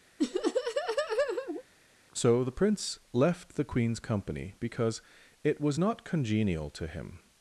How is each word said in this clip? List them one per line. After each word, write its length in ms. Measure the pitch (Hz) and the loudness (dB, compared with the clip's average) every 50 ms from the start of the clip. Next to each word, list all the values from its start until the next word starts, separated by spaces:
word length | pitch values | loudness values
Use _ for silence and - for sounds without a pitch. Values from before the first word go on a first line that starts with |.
| _ - _ _ 302 - - - - 349 - 508 - 494 440 571 679 - 440 494 622 640 440 440 587 539 381 453 539 453 302 403 - _ - _ _ _ _ _ _ _ - | _ -20 _ _ -2 0 0 0 0 2 0 2 -2 0 -2 -2 -2 0 -2 -2 -2 0 0 0 0 0 0 -4 -4 -6 -8 -10 -10 _ -20 _ _ _ _ _ _ _ -8
So 300 | - - 123 117 123 127 | 2 4 4 4 4 2
the 80 | 123 | -2
Prince 480 | 123 - 185 214 214 - - - - - _ _ | 0 0 2 2 2 0 -2 -10 -10 -12 _ _
left 420 | - 120 135 170 175 - - _ - | 2 4 4 4 2 -2 -8 _ -4
the 100 | - 143 | -4 -4
Queen's 360 | - - 127 117 117 117 - | 0 0 0 2 2 0 -4
company 560 | - - 113 101 - - 76 69 69 92 - _ | -2 -2 -2 0 0 -4 -6 -6 -8 -10 -8 _
because 420 | 117 113 - - 117 113 110 - - - - - - - _ _ - | -6 -6 -2 0 -2 -2 -2 -4 -14 -20 -20 -20 -20 -20 _ _ 0
it 160 | 151 - - | 0 0 2
was 200 | 147 147 139 | 0 0 2
not 280 | 151 180 214 226 - - | 2 2 0 0 -4 -6
congenial 640 | - - 165 127 107 107 110 110 101 85 78 76 73 | -4 -2 0 0 2 2 4 4 2 2 0 -2 -6
to 160 | - - 87 | -6 -8 -8
him. 460 | 80 - 82 58 50 92 - _ _ _ _ | -6 -6 -8 -10 -10 -14 -16 _ _ _ _